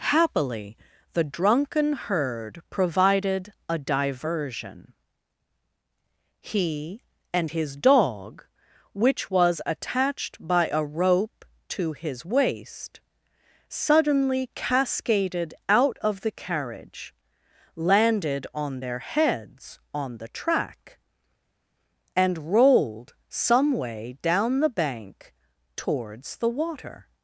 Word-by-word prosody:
Happily 125 - +1 0.3
the 165 -2 +1
drunken 275 - +2
herd 145 - -3
provided 190 +2 +2 0.2
a 165 0 -1
diversion. 140 0 -4 1.5
He 175 - -3 0.3
and 165 -4 0
his 155 -3 -3
dog, 140 - +3 0.5
which 235 +2 +1
was 175 -3 +3
attached 260 - -2
by 175 0 +2
a 155 0 0
rope 180 +7 0 0.2
to 165 -5 -2
his 150 -1 -7
waist, 265 +8 -2 0.7
suddenly 275 -4 +2
cascaded 200 -9 0
out 245 +6 +4
of 210 -2 -1
the 220 - -1
carriage, 150 - -7 0.6
landed 190 -5 +2
on 145 -4 -5
their 125 -1 -5
heads 310 - -2 0.2
on 135 -6 -5
the 115 - -11
track, 335 - -3 1.2
and 185 -2 +1
rolled 210 - +4
some 260 +5 +3
way 120 - -4
down 205 +10 +2
the 305 -4 +2
bank 125 - -5 0.4
towards 115 +3 -5
the 230 - +1
water. 310 +6 -6
180 Hz, 95 wpm, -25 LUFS, 145-235 Hz, 1.5 s, out